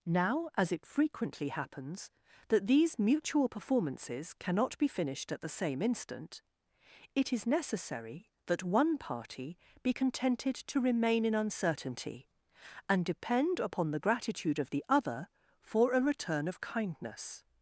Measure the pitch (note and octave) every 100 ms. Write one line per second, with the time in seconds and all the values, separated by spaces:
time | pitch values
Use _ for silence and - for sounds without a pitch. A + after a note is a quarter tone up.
0 | - F3 F#3 C#4+ E4 - F3+ E3+ - -
1 | D4+ - F3+ - C#3+ D3 C3+ - C3+ F#3
2 | - _ _ - _ A3 G3 C#4 E4 -
3 | G#3 D4+ - D4 C4 G#3 - C4 D#3 B2
4 | - B2 E3 - - F3+ B3+ - D4 -
5 | D3 C3+ - C#3+ D#3 - D#3+ C3 G#3+ A#3
6 | - A#2 D#3+ - _ _ _ _ - -
7 | - - C4 A#3 A3+ D#4 D4 G3+ - B2
8 | A2+ D3 - _ - F3 F3+ G#3 D#4 D#4
9 | - A#2+ - - C3 - _ - - -
10 | C4 - B3+ B3 C4+ B3+ - C#4+ B3+ A#3
11 | A3+ A3+ A3+ A3 G#3+ - F3+ D3 C3+ A#2
12 | A#2 A#2 - _ _ _ - - - G3
13 | F3 E3+ - A#3+ D#4+ F4+ - - D#3+ D3+
14 | F#3+ A#3 - - E3 D3 C3+ C#3 - -
15 | - A#2 F3 _ _ _ - G#3+ A#3+ B3+
16 | C4 F#3+ - D3+ D#3 - - A#3 G#3 D#3
17 | A2+ - - - _ _